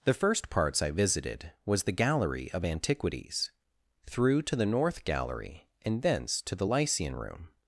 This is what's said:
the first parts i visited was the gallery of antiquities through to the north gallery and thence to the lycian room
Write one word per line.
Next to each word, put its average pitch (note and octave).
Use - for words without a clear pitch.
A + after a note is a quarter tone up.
the F3
first G#3
parts D2+
i D#2
visited D#2+
was G2+
the -
gallery F#2+
of F2+
antiquities D#2+
through C3+
to -
the A#2
north C3
gallery B1
and A2+
thence C3
to -
the F#2+
lycian B2+
room -